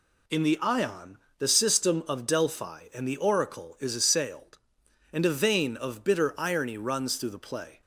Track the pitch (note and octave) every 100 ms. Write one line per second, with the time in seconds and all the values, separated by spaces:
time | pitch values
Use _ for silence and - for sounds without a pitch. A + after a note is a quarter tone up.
0 | _ _ _ D#3 D#3 D#3 F#3 B3 C3+ F#2+
1 | F2+ F#2+ _ _ C#3 - G#3+ - F#3 E3
2 | D#3+ C3+ A#2+ D#3+ D#3+ - F#2 D#2+ - B2
3 | B2+ C#3 F#3+ G3+ C3 - E2+ - C3+ A#2
4 | - E3 B2+ E2+ - - _ _ _ _
5 | _ D#3+ F3 C#3 G#3+ G#3 C3+ A2+ C3 A2
6 | F#3 F3+ D3 - E3 F3 B2+ A2 A2+ C3+
7 | C3 - A#2+ G2+ - B2 E2 -